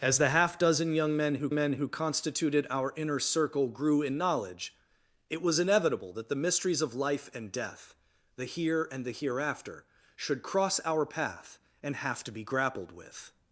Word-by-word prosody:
As 130 0 +6
the 150 -1 +5
half 170 +3 +4
dozen 165 -2 +4
young 155 -1 +2
men 150 -1 +2
who 140 +1 -3
men 145 -1 +2
who 135 0 -3
constituted 155 -1 0
our 135 0 -1
inner 155 -2 -2
circle 145 0 +2
grew 145 +4 +1
in 140 0 -2
knowledge, 160 - -2 0.5
it 160 +1 -4
was 170 -2 +3
inevitable 180 - +3
that 115 0 -9
the - - -2
mysteries 175 +2 +2
of 150 -7 -1
life 140 +2 -2
and 110 -5 -10
death, - - -7 0.4
the 125 - -6
here 160 +3 -1
and 130 -1 -7
the 125 - -5
hereafter, 140 +2 -4 0.3
should - - -3
cross 195 0 +2
our 155 -2 +2
path - - -6 0.2
and 145 -1 -5
have 135 -3 -3
to 120 - -10
be 110 0 -10
grappled 130 -7 -2
with. - - -16
145 Hz, 180 wpm, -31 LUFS, 135-160 Hz, 0.5 s, As